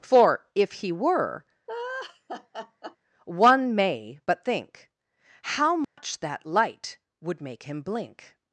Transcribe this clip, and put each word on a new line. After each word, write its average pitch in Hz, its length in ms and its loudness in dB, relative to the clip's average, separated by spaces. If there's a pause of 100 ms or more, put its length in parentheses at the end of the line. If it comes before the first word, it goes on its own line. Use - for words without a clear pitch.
For, 220 540 6
if 196 180 2
he 190 180 -6
were, 175 540 -2 (1800)
one 240 500 4
may 147 500 -2
but - 200 -2
think - 460 -6 (520)
How 311 340 0
much - 440 -8
that 147 260 -8
light 175 520 -2 (220)
would 165 220 -8
make 131 220 -12
him 147 200 -10
blink. 180 540 -10 (160)